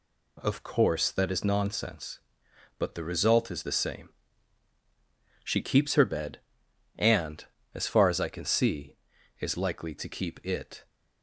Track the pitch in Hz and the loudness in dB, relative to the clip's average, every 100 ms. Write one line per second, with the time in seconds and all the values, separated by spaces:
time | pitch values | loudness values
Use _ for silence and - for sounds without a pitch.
0 | _ _ _ - 104 - - - 104 76 | _ _ _ -6 -4 -4 -6 2 4 4
1 | - - 92 92 101 101 101 - - - | -2 0 0 0 0 0 0 -4 -8 -10
2 | - - _ _ _ _ - _ - - | -14 -14 _ _ _ _ -20 _ -4 -4
3 | 80 90 107 117 - 107 - - - 82 | -4 2 4 4 2 -8 -4 -4 -4 -6
4 | 82 _ _ _ _ _ _ _ _ _ | -16 _ _ _ _ _ _ _ _ _
5 | _ _ _ _ - 104 - 135 147 - | _ _ _ _ -4 -2 4 2 4 2
6 | 98 76 76 - _ _ _ _ _ - | 4 0 -6 -10 _ _ _ _ _ 0
7 | 104 110 78 80 - _ _ 95 - 113 | 2 2 0 -10 -16 _ _ -8 2 6
8 | 95 87 82 - - - 120 76 69 _ | 6 4 -2 -4 -4 2 2 0 -8 _
9 | _ _ _ _ 80 - 92 85 85 76 | _ _ _ _ -6 -2 -2 -2 -8 -8
10 | 87 - 90 - 92 90 - - _ _ | -10 -4 -6 -4 -4 -4 -6 -18 _ _
11 | _ _ | _ _